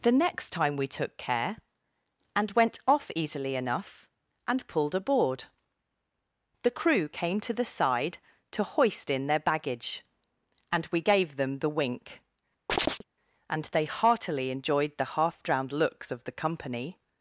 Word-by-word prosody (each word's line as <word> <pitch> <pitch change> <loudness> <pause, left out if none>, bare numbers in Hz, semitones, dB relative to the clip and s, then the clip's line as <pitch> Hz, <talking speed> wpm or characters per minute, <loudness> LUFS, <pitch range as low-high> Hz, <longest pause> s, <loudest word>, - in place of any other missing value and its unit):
The 235 - +5
next 315 +8 +3
time 145 -4 +1
we 135 -1 0
took - - -4
care, - - -1 0.8
and 205 0 +2
went 230 0 +4
off 280 +2 +4
easily 145 -4 -2
enough, 125 +8 -4 0.4
and 250 +1 0
pulled 150 +1 -1
aboard. 190 - +2 1.2
The 245 - +4
crew 275 - +3
came 170 +6 -2
to 235 +3 -1
the 245 +1 0
side - - +1 0.3
to 210 - 0
hoist 195 -5 +2
in 135 0 0
their 150 +1 +3
baggage, 145 -6 -1 0.7
and 170 -1 +1
we 170 - +2
gave 185 -5 +4
them 135 0 -2
the 155 - +1
wink, 145 -5 -3 1.3
and 155 0 -2
they 160 -2 +3
heartily 165 - +2
enjoyed 145 +2 0
the 135 +2 -3
half 160 +2 +2
drowned 135 +1 0
looks 150 +3 -1
of 125 -1 -7
the 125 - -10
company. 155 -2 -5
155 Hz, 145 wpm, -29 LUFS, 135-200 Hz, 1.3 s, The